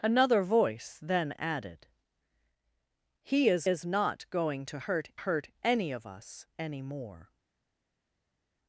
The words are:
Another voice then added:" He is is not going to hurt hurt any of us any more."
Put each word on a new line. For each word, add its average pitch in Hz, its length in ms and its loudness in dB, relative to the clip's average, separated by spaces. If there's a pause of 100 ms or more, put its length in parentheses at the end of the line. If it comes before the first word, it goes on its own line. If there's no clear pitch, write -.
Another 233 380 6
voice 180 580 2
then 160 380 0
added:" 117 480 -6 (1400)
He 277 280 4
is 180 200 2
is 175 200 0
not 180 460 -2
going 151 340 -2
to 139 140 -10
hurt 165 380 -4
hurt 160 360 -4 (140)
any 220 260 0
of 120 160 -6
us 101 400 -16 (140)
any 151 200 -6
more." 131 520 -10 (1400)